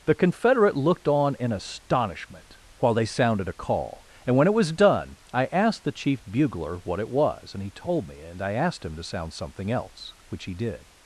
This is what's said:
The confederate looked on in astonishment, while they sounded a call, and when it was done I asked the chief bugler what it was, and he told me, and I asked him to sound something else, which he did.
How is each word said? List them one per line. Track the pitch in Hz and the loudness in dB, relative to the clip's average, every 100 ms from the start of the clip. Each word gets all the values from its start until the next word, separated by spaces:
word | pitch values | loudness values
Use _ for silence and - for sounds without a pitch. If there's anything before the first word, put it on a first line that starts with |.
The | - | 2
confederate | 151 180 - - 240 208 | 4 4 4 4 6 4
looked | 139 143 175 151 | 4 2 2 2
on | 143 143 131 | 2 2 0
in | 120 | -2
astonishment, | 98 - - - 139 110 76 - 90 - - - - | -4 -6 -14 -2 0 0 -4 -14 -18 -20 -20 -20 0
while | 123 | 2
they | 113 | 2
sounded | 113 - 120 107 90 | 0 2 2 2 -2
a | |
call, | - - 98 60 - - - | -6 -4 -4 -4 -12 -20 -8
and | - | 2
when | 127 165 | 4 4
it | |
was | 220 165 | 4 2
done | 160 202 113 69 71 - | 4 4 4 -2 -14 -4
I | 123 131 | -2 0
asked | 170 226 - | 2 0 0
the | 147 | -6
chief | - 147 135 - | -2 -2 -2 -2
bugler | 107 147 90 78 87 | 0 0 0 -6 -6
what | - 90 | -4 -4
it | 110 | -2
was, | 127 143 - - | 2 0 0 -10
and | 101 | -10
he | 98 | -10
told | - 170 170 82 | -8 -2 -2 -4
me, | 71 | -14
and | 82 90 | -14 -6
I | 98 | -4
asked | 107 135 - | 0 -2 -4
him | 92 | -10
to | 78 | -10
sound | 85 95 82 | -8 -8 -8
something | - 82 - 98 | -8 -12 -6 -4
else, | 120 - - - - - | -4 -4 -14 -20 -20 -14
which | 85 | -12
he | - | -10
did. | 90 117 87 - _ | -6 -6 -6 -14 _